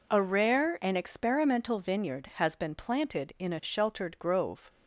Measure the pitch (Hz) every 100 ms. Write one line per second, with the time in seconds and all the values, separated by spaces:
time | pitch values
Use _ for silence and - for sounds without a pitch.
0 | _ 208 190 196 220 254 320 339 190 185
1 | 180 - 233 277 302 247 240 220 180 196
2 | 185 131 135 - 160 - 160 156 - 254
3 | 302 160 139 - 185 165 - - 214 -
4 | 180 - 175 185 123 90 - _